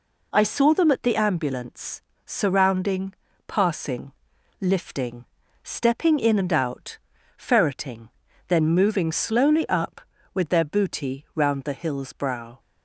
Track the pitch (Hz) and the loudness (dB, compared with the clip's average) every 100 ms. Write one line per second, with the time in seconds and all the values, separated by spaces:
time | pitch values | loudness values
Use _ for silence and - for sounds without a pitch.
0 | _ _ _ - 214 - 285 320 320 277 | _ _ _ 2 2 4 4 4 2 2
1 | 247 226 214 175 147 131 120 - - - | 0 0 0 0 -2 -4 -8 -14 -16 -16
2 | _ _ - - 202 190 190 185 185 190 | _ _ -16 -4 0 4 4 2 -2 -4
3 | 190 _ _ _ - - 185 - - 123 | -6 _ _ _ -6 0 0 0 -6 -6
4 | 135 _ _ _ _ _ 185 185 - - | -8 _ _ _ _ _ -2 -2 -4 -6
5 | 123 120 - _ _ _ - - 233 233 | -6 -8 -18 _ _ _ -16 -2 -2 2
6 | 330 302 226 214 180 160 123 - - - | 2 2 2 2 2 0 0 -6 -16 -20
7 | _ _ _ _ - 233 160 - 139 117 | _ _ _ _ 0 2 2 -2 -12 -12
8 | 113 _ _ _ _ 170 156 170 202 202 | -16 _ _ _ _ 2 4 4 2 2
9 | 160 - - 226 285 311 - 170 - - | -2 -4 -2 2 2 2 0 -2 -4 -10
10 | _ _ _ 190 170 175 156 208 196 - | _ _ _ -4 0 0 2 0 -2 -4
11 | 135 135 _ - 143 139 139 139 165 139 | -6 -8 _ 0 0 0 -6 -6 -4 -6
12 | 135 - 139 123 117 120 _ _ | -8 -6 -4 -4 -10 -18 _ _